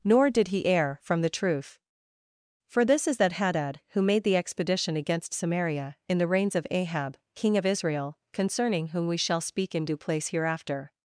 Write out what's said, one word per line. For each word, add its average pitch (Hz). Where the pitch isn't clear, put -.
Nor 247
did 226
he 190
err 156
from 165
the 165
truth; 165
for 240
this 277
is 294
that 180
Hadad 160
who 196
made 202
the 190
expedition 180
against 165
Samaria, 165
in 180
the 175
reigns 190
of 160
Ahab, 165
king 214
of 185
Israel, 151
concerning 196
whom 170
we 170
shall 165
speak -
in 160
due 151
place 156
hereafter. 160